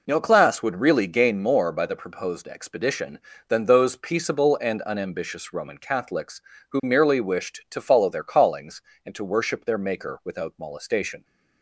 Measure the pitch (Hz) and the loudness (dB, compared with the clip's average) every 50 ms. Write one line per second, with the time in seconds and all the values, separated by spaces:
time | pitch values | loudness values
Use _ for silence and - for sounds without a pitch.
0 | _ - 143 156 - - 226 208 180 127 - - - 113 87 92 120 156 160 123 | _ -2 -2 -2 4 6 6 8 8 6 4 0 -4 -4 -2 2 4 4 4 4
1 | 101 90 - 120 123 120 107 98 98 113 143 117 87 85 80 78 85 82 - - | 2 0 2 4 4 4 2 0 0 2 2 2 2 0 -2 -2 -2 -4 -4 -10
2 | - 92 - - - 92 87 80 - - - - - - - 87 110 131 139 - | -10 -18 -12 -6 -6 -6 -6 -6 -10 -16 -16 -16 -16 -14 -8 -4 -4 -4 -2 -4
3 | 80 69 73 - _ - - - _ _ 117 113 110 95 127 127 131 127 131 _ | -8 -10 -10 -20 _ -20 -20 -20 _ _ -2 0 4 6 6 6 6 2 -2 _
4 | - - 165 170 165 - 156 139 143 147 143 - 120 117 110 107 - - 107 101 | -8 -4 -4 -4 -2 -4 -2 2 2 2 2 2 0 -4 -4 -4 -4 -4 -4 -4
5 | 98 95 87 92 85 - - 87 - - - 85 76 71 73 - - - 139 127 | -4 -6 -6 -8 -8 -8 -10 -14 -14 -10 -10 -10 -10 -10 -14 -20 -6 -4 -4 -4
6 | 123 - 92 80 - - - - _ _ - - _ _ - 139 135 127 127 139 | -4 -4 -8 -8 -8 -8 -16 -20 _ _ -20 -20 _ _ -6 -6 -2 0 2 4
7 | 156 147 139 131 107 92 92 90 - - - - _ _ - 127 - - 135 120 | 4 4 2 0 0 -2 -2 -4 -4 -8 -16 -18 _ _ -14 -12 0 4 4 4
8 | 101 92 85 80 78 - - 151 127 92 76 71 71 80 - - _ _ _ _ | 4 2 0 -6 -10 0 4 4 4 4 2 -4 -12 -16 -18 -20 _ _ _ _
9 | _ - 95 - 104 92 98 113 113 - - - _ - 113 104 98 98 95 90 | _ -16 -10 -10 -6 -2 -2 -2 0 -2 -6 -6 _ -4 -4 -2 -2 -4 -6 -6
10 | - 71 67 - _ 90 - 92 82 80 _ - 80 76 71 73 - - 117 104 | -8 -12 -12 -10 _ -12 -8 -8 -8 -8 _ -12 -14 -12 -12 -14 -6 -4 -2 -2
11 | 95 - - - _ _ _ _ _ _ _ _ | -2 -4 -10 -14 _ _ _ _ _ _ _ _